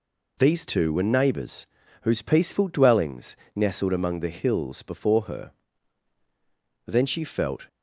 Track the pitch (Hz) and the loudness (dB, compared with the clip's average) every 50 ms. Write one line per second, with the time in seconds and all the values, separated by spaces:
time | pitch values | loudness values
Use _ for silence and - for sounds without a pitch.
0 | _ _ _ _ _ _ _ _ 131 143 - 156 - - - 98 82 80 78 87 | _ _ _ _ _ _ _ _ 4 4 4 0 -4 -2 0 0 2 2 0 0
1 | 95 107 120 127 139 139 101 71 64 55 - - - _ _ _ _ _ - _ | 0 2 2 2 2 0 0 -2 -8 -10 -12 -16 -16 _ _ _ _ _ -20 _
2 | _ 117 120 - - - 156 160 185 - - - 202 180 - 147 135 127 117 101 | _ -2 -2 -2 0 2 2 2 2 0 -2 -2 -2 -2 2 4 6 6 6 4
3 | 82 73 65 62 67 - - _ - _ _ 104 104 101 92 - 98 95 92 90 | 2 -2 -6 -12 -14 -14 -14 _ -20 _ _ 0 0 0 0 -2 0 0 0 0
4 | 90 87 87 85 82 82 85 - - 127 113 90 73 65 - - - - 87 - | 0 -2 -2 -2 -4 -6 -6 -2 -2 0 0 0 -2 -6 -8 -12 -12 -12 -12 -2
5 | - 107 107 110 104 - 73 52 50 - _ _ _ _ _ _ _ _ _ _ | 0 2 2 2 0 -2 -10 -10 -10 -14 _ _ _ _ _ _ _ _ _ _
6 | _ _ _ _ _ _ _ _ _ _ _ _ _ _ _ _ _ - 95 117 | _ _ _ _ _ _ _ _ _ _ _ _ _ _ _ _ _ 0 0 0
7 | 135 131 - 165 156 - - - 82 69 69 - - _ _ _ | 0 0 -2 -6 -6 -6 -4 -2 -2 -2 -4 -8 -12 _ _ _